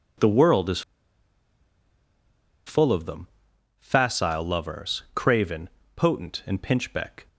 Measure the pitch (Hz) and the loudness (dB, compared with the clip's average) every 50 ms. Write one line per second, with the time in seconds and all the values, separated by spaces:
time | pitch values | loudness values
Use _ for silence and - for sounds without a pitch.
0 | _ _ _ _ - 107 101 120 156 175 143 98 90 90 90 - - _ _ _ | _ _ _ _ 2 4 6 6 6 6 4 2 2 -2 -4 -4 -6 _ _ _
1 | _ _ _ _ _ _ _ _ _ _ _ _ _ _ _ _ _ _ _ _ | _ _ _ _ _ _ _ _ _ _ _ _ _ _ _ _ _ _ _ _
2 | _ _ _ _ _ _ _ _ _ _ _ _ _ - - 151 156 135 104 85 | _ _ _ _ _ _ _ _ _ _ _ _ _ -2 2 2 2 4 2 -2
3 | 80 82 80 - 87 _ _ _ _ _ _ _ _ _ _ _ _ _ - 135 | -2 -8 -10 -12 -16 _ _ _ _ _ _ _ _ _ _ _ _ _ 2 2
4 | 127 120 - - - 85 80 80 82 85 90 85 80 82 78 80 82 - - - | 2 2 0 -2 -2 0 0 -2 -2 -2 -2 -4 -4 -6 -12 -10 -8 -8 -10 -10
5 | - - _ - - 135 123 113 101 85 85 78 85 - _ _ _ _ _ - | -10 -10 _ 0 2 2 4 4 2 -2 -4 -10 -10 -14 _ _ _ _ _ 0
6 | - 170 151 - 87 82 - - - - 98 92 - - 131 123 - - _ 85 | 0 0 0 -2 -8 -12 -12 -12 -6 -4 -4 -4 0 0 -2 -2 -2 -4 _ -8
7 | - - _ - - _ _ | -8 -8 _ -20 -20 _ _